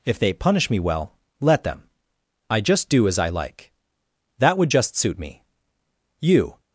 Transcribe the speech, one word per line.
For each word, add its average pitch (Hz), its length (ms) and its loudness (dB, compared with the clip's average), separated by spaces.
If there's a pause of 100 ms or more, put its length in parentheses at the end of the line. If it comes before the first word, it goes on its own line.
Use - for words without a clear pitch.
If 117 140 -2
they 98 160 0
punish 185 360 0
me 110 100 0
well, 80 340 -4 (260)
let 147 240 2
them! - 200 -8 (680)
I 110 120 0
just 180 280 -2
do 120 180 4
as 92 120 -2
I 85 100 -2
like.' 85 420 -10 (680)
'That 165 180 2
would 170 140 0
just 127 300 -2
suit 101 200 -4
me.' 73 260 -14 (760)
'You 156 380 0 (160)